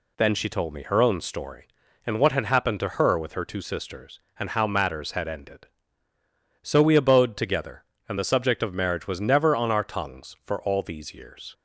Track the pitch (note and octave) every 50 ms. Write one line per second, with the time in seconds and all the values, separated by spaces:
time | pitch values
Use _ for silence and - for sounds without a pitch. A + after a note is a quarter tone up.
0 | _ _ _ - A2+ G#2+ G#2+ - - G#2+ - G2+ E2+ D#2+ D2 D2 - - G2 G#2+
1 | B2 A#2+ G2+ E2 - - - - C#2+ C#2 C2+ C2 _ _ _ _ _ _ _ _
2 | _ A#2+ A2 A2 C3+ D3+ C3 C3+ A2+ G2 C3 B2+ - A#2+ G#2+ F#2 G2+ F#2 - -
3 | D#3 A#2+ F#2 E2 D#2+ D#2 - F2+ F2 - - G2+ F2+ - G2 E2+ - - - C2
4 | - - - _ _ _ _ - A2+ G2 - A2+ A2 G#2 G2+ G2+ G2 F2+ E2 D#2
5 | D2 - - F2+ E2 D#2+ D#2+ D2 C#2+ C#2 C#2 - - _ _ _ _ _ _ _
6 | _ _ _ _ _ _ _ _ _ _ _ _ _ - - D3 D3+ D#3 D#3 D3+
7 | C3+ B2+ C3 B2+ B2+ A#2+ A2 - B2 F#2 F#2+ E2 D2+ - B1 - _ _ _ _
8 | _ - G#2+ F#2+ F#2+ - - B2+ A#2+ B2+ A#2 - A#2+ G#2 F2+ F#2 F#2 F2+ F2 E2
9 | - - F#2 F2 G#2 A2 C3+ D3 D3 D#3 D3 A#2 A#2+ A#2 A2 G#2+ G#2 - - G2
10 | D#2+ C#2 C2 C2+ C2 - - _ _ - G2+ - - G2 G2 G2 F#2 - E2+ D#2
11 | D#2 - - - B1+ A#1 - - - - - _